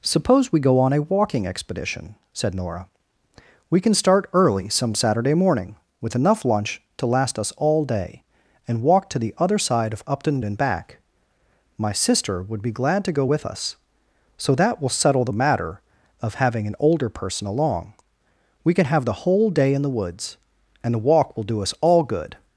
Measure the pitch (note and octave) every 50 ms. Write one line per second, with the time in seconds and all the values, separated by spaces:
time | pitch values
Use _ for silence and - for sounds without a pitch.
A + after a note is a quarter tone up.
0 | - - - E3 - - B3+ C#4 B3+ - - D#3 C3 C3+ B2+ B2+ C3 C3 C#3 D3+
1 | D3 D#3 F#3+ G3 G#3 G#3 - B2+ G2 F2+ F#2 - - - F2 F2 - - - -
2 | D#2+ F2+ G#2+ _ _ _ _ - - G#2 F#2 F#2+ F2+ E2+ E2 F2 F#2+ _ _ _
3 | _ _ _ _ _ _ _ - _ - _ _ _ _ D#3+ F#3 - A3+ G#3 -
4 | - F#3 F#3+ G3+ F#3+ - - F3+ F#3+ D3 G2+ F#2+ F#2 G#2 - - B2+ A#2 G#2 -
5 | - A2+ G#2+ A#2 A#2 C3+ D3+ E3+ F#3 F#3+ D#3 A2+ F#2 F#2 G#2 _ _ _ _ _
6 | - A2+ - B2 C3+ F#3 A3+ - - B2+ A2 G#2 G#2 - - - _ _ _ -
7 | - A#2+ A#2+ C3 C3+ A#2+ - - G#2 - - - D#3 D3+ D#3 D#3 D3+ B2+ A#2+ G2+
8 | F2 - - - _ _ _ _ _ _ _ _ _ - A#2 A2+ A#2 D3 F3+ G3
9 | F#3+ - - B2 A2+ A2 - - E3 F#3+ G#3 G3+ - - B2 A#2 A2+ A2 A2 -
10 | - - C#3+ - - D#3 D3 C3 A2 G#2 G2+ G2+ C#3+ C3 G2 E2+ - - - _
11 | _ _ _ _ _ _ _ _ _ _ _ _ _ _ _ - A2 G#2 G2+ -
12 | - - B3 - - - G2 F2 F#2 G2+ A2+ G#2 G2 A#2+ G#2+ A#2+ B2 C#3+ F3+ G3+
13 | F#3+ F#3+ D#3+ C#3+ C3+ B2+ D3 D3+ - - - - - - - _ _ _ _ _
14 | _ _ _ _ _ _ _ _ - - C3+ B2 F#3 A#3+ A#3+ - C#3+ B2 - -
15 | - D3 C3+ C3 B2 A2+ G#2 G#2+ C3 D3+ C3 G2 E2+ D#2+ F2+ - _ _ _ _
16 | _ _ _ _ - A2 - - C3+ B2 A#2 A2+ G#2 G#2 A2 - - D#3 E3 D#3
17 | C3 A2 - - F#2 F#2+ - - G2+ G2 G2+ B2+ D#3 D3+ G#2 E2+ F#2 G2+ - _
18 | _ _ _ _ _ _ _ _ _ _ _ _ _ E3 F3 F#3+ E3+ B2+ E3 D#3
19 | B2+ A#2+ G#2 - - F3+ F#3 G3+ A3+ A3 E3 D#3+ C3+ C3+ C#3 C#3 C#3+ C#3 C3 A2+
20 | G2 F2 F2 - - - - _ _ _ _ _ _ _ _ _ - A#2+ A#2 A2+
21 | G#2+ C3+ D#3+ D#3+ C#3 - - - G#2+ G2+ A2+ G#2+ G2 - - _ - E3 F3 E3+
22 | D#3 A#2 A2 E2+ D#2 - - - _ _ _